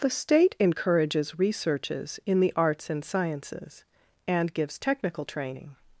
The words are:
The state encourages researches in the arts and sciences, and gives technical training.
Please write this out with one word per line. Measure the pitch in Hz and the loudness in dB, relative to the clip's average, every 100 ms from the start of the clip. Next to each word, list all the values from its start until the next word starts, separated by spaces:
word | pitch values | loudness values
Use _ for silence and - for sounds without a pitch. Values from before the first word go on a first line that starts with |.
The | 269 | -2
state | - - 302 370 - | -2 4 6 6 4
encourages | 190 165 190 170 156 151 147 160 | 2 4 2 2 2 0 -2 0
researches | 196 214 170 143 - 147 147 - | 0 0 -2 -2 -4 -8 -8 -8
in | - 190 | 0 2
the | 185 | 2
arts | - 165 151 - | 2 0 0 -6
and | 151 | -8
sciences, | - 190 170 147 - - 151 - _ _ _ _ - | -4 -2 -2 -4 -8 -12 -12 -18 _ _ _ _ -2
and | 180 170 | 0 0
gives | - 147 - | 0 -4 -2
technical | - 277 175 165 | -2 -2 -2 -4
training. | - 151 135 131 147 135 _ - | -8 -6 -6 -8 -16 -20 _ -20